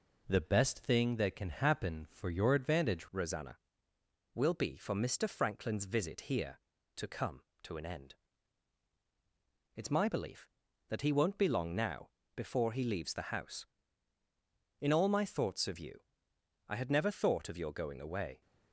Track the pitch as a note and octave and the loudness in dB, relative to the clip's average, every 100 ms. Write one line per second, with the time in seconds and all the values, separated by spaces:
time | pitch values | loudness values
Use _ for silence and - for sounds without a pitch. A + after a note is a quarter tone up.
0 | _ _ - F#2+ - G2+ C3+ - - A#2+ | _ _ 2 2 6 4 4 -2 2 4
1 | A#2+ A2+ G2+ - F#2 - C#3 D3+ F2+ D#2+ | 4 2 0 0 -6 0 2 2 0 -4
2 | E2 - F#2 E2+ A2 C#3+ C3 D#3+ D3 F2 | -10 -6 -4 2 4 4 2 2 2 0
3 | - F#2+ E2+ E2+ C2+ - _ _ _ _ | -2 -2 -2 -2 -6 -14 _ _ _ _
4 | _ _ _ - D3 - F2 C2+ - G2+ | _ _ _ 0 0 2 -2 -4 -4 0
5 | B2 - G#3+ - A2+ - B2 G#2+ F#2+ A2 | 0 0 -2 0 -2 -2 -4 -4 0 -2
6 | E2 - - B2+ C#2+ C2+ _ _ _ - | -2 -8 -2 -2 -2 -8 _ _ _ -10
7 | - - A2+ C2 _ _ - D#2+ E2 E2+ | -10 -4 -6 -6 _ _ -10 -8 -6 -8
8 | C2+ - _ _ _ _ _ _ _ _ | -10 -20 _ _ _ _ _ _ _ _
9 | _ _ _ _ _ _ _ - - D3 | _ _ _ _ _ _ _ -12 0 2
10 | G#3 C#3+ D#2 - - _ _ _ _ G#2+ | 2 0 -4 -10 -20 _ _ _ _ -2
11 | D3 C#3+ E3+ G3+ F#3+ G#2 E2+ F2+ A2 D2 | 2 4 4 4 2 4 2 0 -2 -4
12 | - _ _ - A2+ C3 A#2 A#2 B2 G2 | -12 _ _ -10 -2 0 2 2 0 0
13 | D#2 - - G#2+ - - - _ _ _ | -2 -6 -4 -6 -6 -14 -14 _ _ _
14 | _ _ _ _ _ _ _ _ C#3+ D#3 | _ _ _ _ _ _ _ _ 2 4
15 | G3 G3+ G3+ - G#2+ - - E2 D2+ - | 4 2 0 -2 -2 0 -4 -4 -10 -12
16 | _ _ _ _ _ _ - G#2+ B2+ C#3+ | _ _ _ _ _ _ -8 -6 0 2
17 | F#3+ - F#3 F2+ - E2+ D#2 D2+ D#2 C2 | 0 0 2 2 -2 -6 -4 -4 -6 -6
18 | D2+ F#2 D#2+ C2 _ _ _ | -6 -4 -4 -8 _ _ _